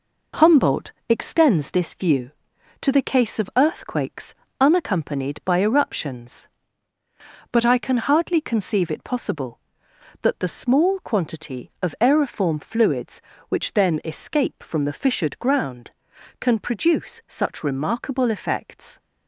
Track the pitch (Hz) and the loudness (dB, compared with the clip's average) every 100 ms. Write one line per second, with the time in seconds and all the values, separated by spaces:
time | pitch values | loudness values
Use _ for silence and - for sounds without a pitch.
0 | _ _ _ - 330 302 156 135 - _ | _ _ _ 4 6 8 4 0 -6 _
1 | _ 233 - - 311 170 143 180 175 - | _ -2 0 4 4 4 0 -2 -2 -2
2 | 180 135 123 _ _ _ _ _ - 269 | 0 0 0 _ _ _ _ _ 0 0
3 | - 262 240 - 196 - 302 - - 156 | 2 0 0 -2 0 2 2 0 -6 -4
4 | 135 - - - _ _ 277 349 - 175 | -4 -6 -12 -12 _ _ 4 4 2 -2
5 | - 139 135 147 - 175 208 269 - - | -2 -4 -4 -4 0 0 2 0 0 -6
6 | 147 123 120 - - _ _ _ _ _ | -8 -10 -14 -16 -18 _ _ _ _ _
7 | _ _ - - - 240 233 247 - 254 | _ _ -20 -20 -2 0 2 0 0 -2
8 | - 302 - 339 - 226 - 208 175 156 | 2 0 2 -2 0 -2 0 -2 0 -4
9 | - 147 - 160 127 113 _ _ _ _ | -4 -6 -4 -4 -6 -8 _ _ _ _
10 | - _ - - 180 - - 269 349 392 | -20 _ -2 -2 -4 -2 0 2 2 0
11 | - 208 160 160 - 127 - _ 170 - | -2 -2 -2 -8 -8 -10 -10 _ -6 0
12 | 247 302 285 - 180 151 - 226 214 131 | 2 2 0 0 -2 -2 -4 0 0 0
13 | - - _ - _ - - 214 190 156 | -6 -14 _ -20 _ -2 0 2 2 0
14 | 165 - - 302 214 _ - 156 143 - | -4 -8 -4 -2 -2 _ -6 -2 -2 -2
15 | 175 - 151 - 240 277 143 123 120 _ | -2 0 -4 -2 -2 -2 -2 -8 -18 _
16 | _ - - _ - 226 - 233 339 302 | _ -20 -20 _ 0 0 -2 0 2 0
17 | - - _ - 196 - 147 135 156 233 | -2 -12 _ -4 -4 -2 -4 -2 -2 -4
18 | - 262 247 208 - 127 - - - - | -4 -2 -2 -2 -4 -4 -6 -14 -14 -14
19 | _ _ | _ _